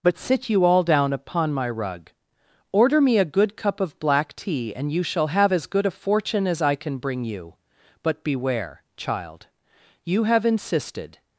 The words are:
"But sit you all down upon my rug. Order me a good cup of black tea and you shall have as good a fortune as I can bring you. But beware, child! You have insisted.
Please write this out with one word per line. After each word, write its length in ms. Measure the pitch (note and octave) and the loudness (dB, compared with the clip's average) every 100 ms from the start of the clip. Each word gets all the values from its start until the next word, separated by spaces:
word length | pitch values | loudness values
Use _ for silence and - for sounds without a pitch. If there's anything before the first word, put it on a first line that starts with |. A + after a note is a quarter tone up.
"But 140 | F3+ - | 2 0
sit 320 | - C4 - | -2 -2 2
you 160 | G3+ | 2
all 180 | F3+ F3+ | 4 4
down 300 | E3+ D3 C#3 | 4 2 2
upon 400 | C3+ - F3 D#3 | -2 -4 -2 -2
my 160 | C#3 B2 | -2 -4
rug. 420 | A2+ G2+ F2 E2 _ _ _ _ _ _ | -4 -6 -8 -14 _ _ _ _ _ _
Order 300 | G3 B3 D4+ | 2 4 4
me 160 | C#4 A3+ | 4 4
a 80 | |
good 300 | E3+ F#3 G#3 | 2 2 0
cup 240 | - G#3 - | 0 -4 -2
of 200 | F#3 _ | -6 _
black 360 | D3+ C#3+ D3+ | 0 0 0
tea 400 | - - C#3+ A#2 | -8 -4 -4 -4
and 160 | - C#3+ | -4 -4
you 120 | D#3+ | -2
shall 240 | F3 F3+ D3+ | -2 -2 -2
have 260 | F3+ G3+ | 2 2
as 140 | F3+ - | 2 -2
good 200 | G3 G3 | -2 -2
a 60 | |
fortune 560 | - - G#3 - G#3 F#3+ | -4 -2 -2 0 -2 -2
as 140 | D#3+ | 0
I 140 | D3 C#3+ | 0 0
can 220 | D3+ C3+ | -4 -4
bring 260 | C#3 B2+ | -4 -4
you. 320 | A#2 G2+ E2 - _ _ _ _ | -4 -6 -10 -16 _ _ _ _
But 220 | D#3+ D#3 | -4 -2
beware, 600 | D3+ C3+ C3 A#2+ E2 C2+ _ - | -4 -2 -2 -2 -4 -12 _ -10
child! 520 | - G#2 E2+ E2 - _ _ _ _ _ | -4 -4 -6 -16 -20 _ _ _ _ _
You 200 | - G3 | -2 0
have 220 | G#3+ A#3 A3+ | 2 2 2
insisted. 760 | A3+ - D#3+ - - D#2+ D#2+ _ | 0 0 -4 -2 -12 -12 -16 _